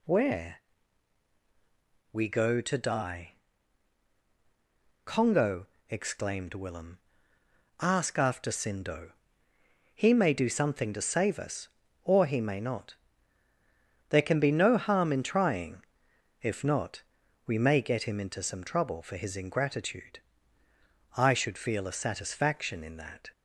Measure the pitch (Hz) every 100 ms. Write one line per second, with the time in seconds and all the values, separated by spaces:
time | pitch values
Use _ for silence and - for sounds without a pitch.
0 | - 185 277 92 80 - _ _ _ _
1 | _ _ _ _ _ _ _ _ _ _
2 | _ 110 107 117 113 120 - 135 120 113
3 | 90 87 87 _ _ _ _ _ _ _
4 | _ _ _ _ _ _ _ _ _ _
5 | - - 233 185 107 90 95 _ _ 113
6 | - - 101 98 90 98 95 85 82 90
7 | _ _ _ _ _ _ _ - 170 185
8 | - - 135 - - - 110 98 92 80
9 | 78 _ _ _ _ _ _ _ _ -
10 | 214 240 180 135 123 - 147 139 110 101
11 | - 170 202 156 90 - - _ _ _
12 | - 196 156 131 107 98 117 110 - -
13 | _ _ _ _ _ _ _ _ _ _
14 | _ 147 - 160 147 151 202 240 - 196
15 | 170 135 123 190 180 98 82 85 _ _
16 | _ _ _ _ 113 - 139 143 87 -
17 | _ _ _ _ - 110 127 147 117 117
18 | - 101 98 - - 95 90 170 170 82
19 | - 92 101 95 92 127 139 - - 92
20 | - - _ _ _ _ _ _ _ _
21 | _ - 131 123 - 92 - 107 95 -
22 | 117 101 95 - 147 147 - 87 80 80
23 | 80 - - _